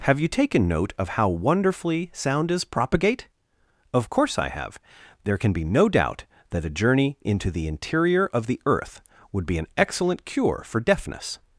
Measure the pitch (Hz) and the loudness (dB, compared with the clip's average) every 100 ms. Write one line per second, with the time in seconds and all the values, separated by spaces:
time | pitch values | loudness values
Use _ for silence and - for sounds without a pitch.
0 | - 139 160 - 285 156 87 80 95 - | 2 0 0 0 2 2 2 2 -2 -4
1 | 92 - 104 85 104 180 190 185 170 165 | -4 0 0 2 0 2 0 -2 -4 -4
2 | 175 - 139 143 170 175 - - 123 170 | -6 -6 -2 0 0 -2 -2 -2 2 2
3 | 190 254 - _ _ _ _ _ _ 127 | 2 -2 -12 _ _ _ _ _ _ -2
4 | 113 - 294 - 69 71 55 - _ - | 0 0 0 0 -4 -6 -12 -14 _ -20
5 | - _ 104 101 107 85 80 120 214 143 | -20 _ -2 0 0 0 0 4 4 4
6 | 65 - - _ _ 87 80 73 113 131 | 0 -4 -18 _ _ -4 -4 0 2 4
7 | 139 139 - 101 101 82 78 78 - 160 | 2 -2 -2 0 0 -2 -4 -4 -2 0
8 | 170 180 196 - 113 127 - 120 - - | 2 2 0 -2 -2 -2 0 -2 -2 -18
9 | _ _ - 101 82 82 80 - 196 - | _ _ -8 -6 -2 -2 -2 0 0 0
10 | 180 175 - - 220 71 - - 120 196 | -2 -2 -4 0 0 -2 -4 -2 2 0
11 | - - - - _ | 0 -12 -12 -14 _